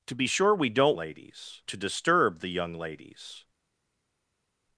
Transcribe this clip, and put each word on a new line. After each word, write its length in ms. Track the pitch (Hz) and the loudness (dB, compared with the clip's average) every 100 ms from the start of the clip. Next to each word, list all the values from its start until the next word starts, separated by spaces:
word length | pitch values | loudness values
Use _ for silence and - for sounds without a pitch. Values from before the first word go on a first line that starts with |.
| - | -10
To 80 | |
be 120 | 123 127 | -4 -2
sure 260 | - 196 | 2 2
we 140 | 208 135 | 2 2
don't 280 | 110 143 | 4 4
ladies 680 | 85 80 76 - - - - - | 4 -6 -12 -20 -20 -18 -16 -14
to 80 | 101 | -6
disturb 640 | 95 - - 175 117 82 | -6 -2 2 4 4 0
the 80 | 92 | -6
young 260 | 87 85 | -4 -4
ladies." 720 | 82 82 73 - - - - _ _ _ _ _ _ _ _ _ _ _ _ _ | -6 -8 -10 -16 -20 -20 -20 _ _ _ _ _ _ _ _ _ _ _ _ _